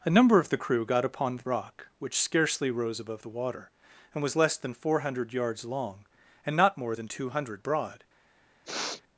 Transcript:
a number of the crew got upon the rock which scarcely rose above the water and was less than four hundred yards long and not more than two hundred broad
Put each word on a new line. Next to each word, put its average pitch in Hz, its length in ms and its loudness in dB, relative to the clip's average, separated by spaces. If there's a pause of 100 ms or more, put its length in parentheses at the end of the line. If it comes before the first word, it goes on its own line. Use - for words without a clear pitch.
a 170 60 0
number 226 300 8
of 147 100 0
the 135 80 2
crew 120 260 0
got 123 220 2
upon 127 320 -2
the 120 100 -10
rock - 520 -6
which - 200 -4
scarcely 147 520 0
rose 113 280 -2
above 110 220 -8
the 117 100 -14
water 120 440 -6 (420)
and 147 80 -2
was 143 140 0
less 160 200 4
than 127 160 -8
four 156 280 0
hundred 127 320 -4
yards 120 320 -2
long 117 400 -6 (420)
and 147 80 -2
not 190 220 4
more 120 180 -4
than 110 140 -6
two 131 240 -6
hundred 117 340 -6
broad 135 400 -4 (1160)